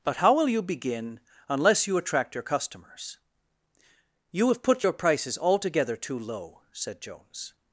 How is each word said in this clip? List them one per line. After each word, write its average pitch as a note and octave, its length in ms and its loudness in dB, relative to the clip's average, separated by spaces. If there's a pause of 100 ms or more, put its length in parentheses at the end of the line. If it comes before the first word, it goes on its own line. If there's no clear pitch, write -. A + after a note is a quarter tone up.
But C#3+ 140 -2
how G#3 160 6
will D4+ 160 4
you A3+ 120 0
begin A#2+ 580 -6 (280)
unless D#3+ 380 4
you G3 120 -2
attract D3+ 360 -2
your A#2+ 100 -6
customers?" - 760 -6 (1120)
"You G#3 160 2
have A#3+ 160 0
put B3+ 200 2
your F#3+ 120 2
prices D3+ 440 0
altogether D#3+ 600 0
too C3+ 200 -6
low," G#2 440 -10 (100)
said - 300 -10
Jones. - 520 -14 (200)